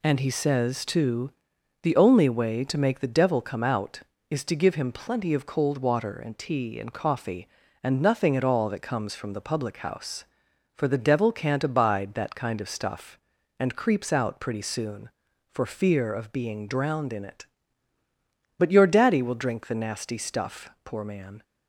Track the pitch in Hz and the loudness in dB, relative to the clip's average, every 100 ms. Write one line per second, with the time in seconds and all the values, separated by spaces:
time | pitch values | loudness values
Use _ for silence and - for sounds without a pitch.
0 | 156 139 135 - 151 131 120 131 - 175 | 2 0 0 -2 0 2 0 -4 -2 0
1 | 135 117 131 _ _ _ _ _ 170 143 | 0 0 -6 _ _ _ _ _ 2 6
2 | 208 254 139 117 113 113 135 151 139 131 | 8 8 6 2 -2 -2 -2 0 0 0
3 | 131 117 185 143 - 117 123 117 101 - | 0 4 4 2 -2 -2 0 0 -2 -12
4 | - _ _ 147 - 160 185 151 127 - | -20 _ _ -8 -4 2 2 2 -4 -6
5 | - 240 180 143 - - 143 143 127 120 | -6 -4 0 -2 -2 0 0 0 0 0
6 | 110 - 113 110 - 151 117 117 110 - | -2 -8 -12 -14 -6 -4 -4 -8 -10 -4
7 | 156 131 - 90 - _ _ _ 131 131 | -2 -2 -4 -10 -12 _ _ _ -2 2
8 | 185 226 170 135 131 120 107 98 - 120 | 2 2 2 2 2 2 0 -4 -6 -6
9 | 104 - 101 101 - 151 120 - 85 - | -6 -8 -10 -10 -4 -4 -4 -8 -10 -10
10 | - - - _ _ _ _ - 139 131 | -12 -14 -16 _ _ _ _ -4 -2 2
11 | 117 151 220 - 151 143 143 123 113 101 | 4 4 4 2 -2 0 2 4 4 2
12 | 98 104 104 - 117 107 101 - 101 - | -2 -6 -6 -4 -6 -4 -8 -6 -6 -8
13 | - - _ _ _ _ 131 - - 208 | -16 -20 _ _ _ _ -4 -2 0 0
14 | - 147 110 - - 110 - - 110 104 | 2 0 0 -4 -6 -6 -6 -6 -6 -8
15 | 113 _ _ _ _ - 123 - 190 151 | -16 _ _ _ _ -4 -4 0 2 2
16 | 113 107 107 135 117 107 104 131 143 156 | 0 -4 -6 -6 -6 -6 -4 -2 -2 -4
17 | 143 110 98 - - _ _ _ _ _ | -6 -8 -10 -16 -20 _ _ _ _ _
18 | _ _ _ _ _ - 175 196 190 202 | _ _ _ _ _ -2 6 6 8 6
19 | 247 156 123 120 127 113 - 113 110 107 | 6 4 0 -4 -4 -6 -6 -4 -4 -8
20 | - 117 - - - - - _ - 110 | -8 -8 -6 -6 -6 -10 -20 _ -10 -8
21 | 104 101 95 104 _ _ | -8 -12 -14 -18 _ _